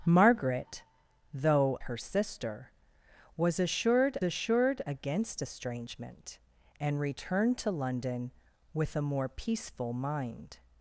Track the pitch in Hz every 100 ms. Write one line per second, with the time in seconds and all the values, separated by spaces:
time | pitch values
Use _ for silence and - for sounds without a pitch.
0 | - 175 214 233 131 143 - - - _
1 | _ _ _ 135 151 147 135 131 - 117
2 | - 196 208 - 117 107 127 _ _ _
3 | _ - - - 170 165 131 - 233 247
4 | 277 - 180 - - 233 254 269 - 143
5 | 139 160 226 - 135 - 123 120 117 -
6 | 123 123 - - _ _ _ _ 147 143
7 | 143 139 - 185 226 247 220 170 131 127
8 | 123 123 123 - _ _ _ 156 156 151
9 | 147 139 131 - - 226 - - 120 123
10 | 139 151 123 - - - _ _